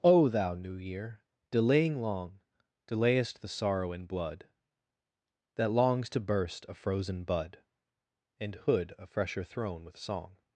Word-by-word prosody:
O 175 -5 +10
thou, 100 -6 +1
new 95 +1 -9
year, 100 +4 -9 0.3
delaying 135 +5 +5
long, 95 -3 -4 0.5
Delayest 120 +2 +3
the 105 - -11
sorrow 95 -2 -1
in 90 +1 -10
blood. 90 -2 -6 1.1
That 110 -1 +2
longs 125 +1 +4
to 135 - 0
burst 100 -5 -1
a - - -10
frozen 95 -1 -3
bud, 85 -2 -3 0.8
And 105 -1 -6
Hood - - +1
a - - -15
fresher - - -3
throne 100 -9 -6
with 85 - -18
song. 95 - -7
100 Hz, 140 wpm, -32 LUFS, 90-115 Hz, 1.1 s, O